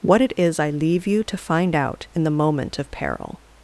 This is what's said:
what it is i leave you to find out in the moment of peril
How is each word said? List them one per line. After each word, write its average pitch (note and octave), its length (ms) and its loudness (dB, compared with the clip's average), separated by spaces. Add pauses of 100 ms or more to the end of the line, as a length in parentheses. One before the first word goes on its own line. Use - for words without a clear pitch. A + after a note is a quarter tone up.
what F#3+ 200 4
it C4 140 2
is E3+ 240 2
i D3+ 120 0
leave D#3+ 340 0
you G#3 180 0
to - 140 -6
find F3 400 0
out - 380 -2
in E3 100 0
the D#3 60 2
moment D3+ 480 0
of C#3+ 120 -8
peril G1+ 520 -8 (220)